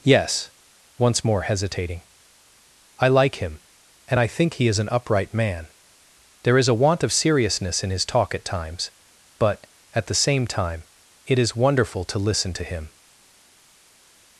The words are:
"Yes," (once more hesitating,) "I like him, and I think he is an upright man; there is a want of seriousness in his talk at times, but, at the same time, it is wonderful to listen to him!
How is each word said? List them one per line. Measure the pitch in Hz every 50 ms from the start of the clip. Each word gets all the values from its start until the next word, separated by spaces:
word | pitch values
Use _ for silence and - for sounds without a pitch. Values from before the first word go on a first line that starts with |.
| -
"Yes," | 139 135 107 82 - - - - - _ _ _ _ _ _ _ _ _
(once | - 120 120 113 - -
more | 113 107 95 85
hesitating,) | - 110 92 101 95 - - 90 85 87 85 - _ _ _ _ _ _ _ _ _ _ _ _ _ _ _ _ _ _
"I | - 131
like | 131 131 131 135 139 -
him, | - 101 85 78 78 _ _ _ _ _ _ _ _ _
and | - 131 120
I | 120 -
think | - - 170 165 -
he | - 123
is | 113 104 101
an | 107 104
upright | 120 120 - - 110 98 95 - -
man; | 113 113 107 90 82 80 - _ _ _ _ _ _ _ _ _ _ _ _ _ _ -
there | 120 123
is | 131 127 131
a | 120 110
want | 131 151 170 170 -
of | 117
seriousness | - - - 156 156 139 117 98 - - 101 90 - - -
in | 98
his | 95 90 -
talk | - - 123 104 - -
at | 87 -
times, | - - 90 80 78 85 87 - - _ _ _ _ _ _ _ _ _ _
but, | 117 104 98 - - _ _ _ _ _
at | - 117 -
the | - 101
same | - - 147 143 135 123
time, | 110 - - 92 85 82 82 - _ _ _ _ _ _ _ _
it | - 135 127
is | 120 110 -
wonderful | 113 123 139 143 127 113 - - 98 90
to | - - 107
listen | 98 107 101 - - 95 85
to | - 87
him! | - 92 82 78 78 _ _ _ _ _ _ _ _ _ _ _ _ _ _ _ _ _ _ _ _ _ _ _ _ _ _ _ _ _